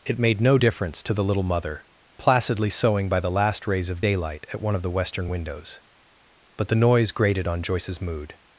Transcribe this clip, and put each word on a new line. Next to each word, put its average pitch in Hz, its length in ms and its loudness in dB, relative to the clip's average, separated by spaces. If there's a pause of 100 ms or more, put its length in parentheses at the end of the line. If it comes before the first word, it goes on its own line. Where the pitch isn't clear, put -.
It 120 140 -4
made 113 240 2
no 131 160 6
difference 107 480 0
to 113 100 -2
the 101 120 0
little 98 180 0
mother, 85 420 -4 (320)
placidly 117 520 2
sewing 101 400 2
by 92 100 2
the 87 120 -2
last 101 360 0
rays 95 220 0
of 87 120 -4
daylight 87 540 -2
at - 80 -8
one 104 140 0
of 90 80 -2
the 90 80 -2
western 90 400 -2
windows; 78 500 -6 (800)
but 104 100 -2
the 120 80 2
noise 117 380 4
grated 98 340 0
on 87 160 -2
Joyce's 90 380 -2
mood. 78 360 -8 (220)